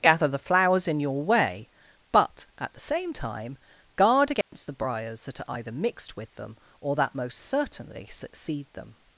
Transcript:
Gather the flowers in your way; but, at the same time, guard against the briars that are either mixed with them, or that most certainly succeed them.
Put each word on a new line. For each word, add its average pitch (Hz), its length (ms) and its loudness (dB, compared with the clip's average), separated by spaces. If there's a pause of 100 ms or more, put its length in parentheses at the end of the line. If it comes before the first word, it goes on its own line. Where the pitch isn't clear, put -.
Gather 160 260 6
the 135 120 0
flowers 185 480 4
in 151 120 0
your 139 240 -2
way; 139 460 2 (420)
but, - 360 4 (100)
at - 160 -6
the - 60 -18
same 339 340 -4
time, 113 460 -6 (360)
guard 262 360 4
against - 400 -4
the 143 80 -10
briars 113 500 -4
that - 160 -8
are - 160 -8
either 113 160 -8
mixed 185 440 -4
with - 180 -12
them, 110 240 -12 (220)
or 143 160 -2
that 139 180 0
most 123 240 -4
certainly - 720 -2
succeed - 600 -4
them. - 240 -16 (220)